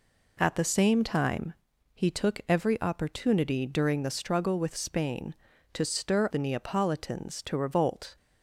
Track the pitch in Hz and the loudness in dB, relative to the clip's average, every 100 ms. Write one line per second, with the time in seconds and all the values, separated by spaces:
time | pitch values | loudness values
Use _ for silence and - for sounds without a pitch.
0 | _ _ _ - 170 - 165 - 202 226 | _ _ _ 0 0 2 0 4 4 4
1 | 226 160 135 - 165 - _ _ _ _ | 2 0 0 -2 -6 -12 _ _ _ _
2 | 180 - 208 208 - 175 220 220 175 - | 0 2 -2 -2 0 2 2 0 -2 -2
3 | 156 - 247 202 143 131 127 143 151 147 | -6 -2 2 2 2 0 -2 0 2 2
4 | 135 - - 175 185 185 165 - - 170 | -2 -4 -2 0 0 0 -2 -4 -4 -2
5 | 147 123 - - _ _ _ - 156 - | -2 -4 -8 -12 _ _ _ -4 -2 -2
6 | - 196 214 143 139 127 - 196 196 151 | 0 0 2 0 -2 -2 -2 0 0 0
7 | - 123 - - - 143 139 175 151 - | -4 -8 -8 -10 -6 -4 0 2 2 -2
8 | - - _ _ | -18 -20 _ _